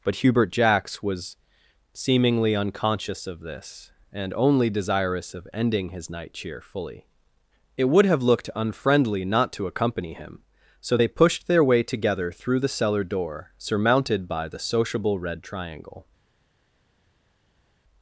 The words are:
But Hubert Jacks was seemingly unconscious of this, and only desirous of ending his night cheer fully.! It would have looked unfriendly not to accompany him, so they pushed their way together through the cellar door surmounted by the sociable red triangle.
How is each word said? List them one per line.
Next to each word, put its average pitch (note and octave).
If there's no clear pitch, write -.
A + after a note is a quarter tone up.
But G2+
Hubert A#2
Jacks A2
was F#2+
seemingly A#2+
unconscious G2+
of F2
this, -
and F#2+
only B2+
desirous F#2+
of F2+
ending G#2+
his F2
night E2
cheer D2+
fully.! C#2+
It C3+
would D#3+
have D#3+
looked A#2+
unfriendly A2
not A2
to G2
accompany F2+
him, D#2
so -
they A#2
pushed -
their E3+
way A#2+
together G2+
through B2+
the C3
cellar G#2
door F2
surmounted A2
by D#2+
the D#2+
sociable G#2+
red E2+
triangle. E2+